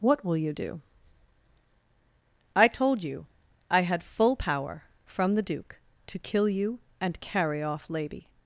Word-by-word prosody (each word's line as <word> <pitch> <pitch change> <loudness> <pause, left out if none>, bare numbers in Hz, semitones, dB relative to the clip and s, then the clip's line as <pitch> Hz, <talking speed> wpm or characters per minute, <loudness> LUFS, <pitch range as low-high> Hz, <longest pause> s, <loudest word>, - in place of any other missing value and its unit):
"What 270 0 +4
will 170 -2 +1
you 155 -1 -1
do?" 160 +2 -7 1.8
"I 220 +3 +10
told 260 -6 +1
you 135 - -7 0.4
I 180 +1 +6
had 175 -1 0
full 235 +4 +3
power 145 - -3 0.2
from 190 +1 +1
the 215 - +2
duke - - -8 0.3
to 190 - -7
kill 210 +4 +1
you 205 +4 -1 0.2
and 185 -3 -2
carry 155 -7 -1
off 150 +1 -5
lady." 155 -2 -6
185 Hz, 150 wpm, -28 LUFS, 155-210 Hz, 1.8 s, I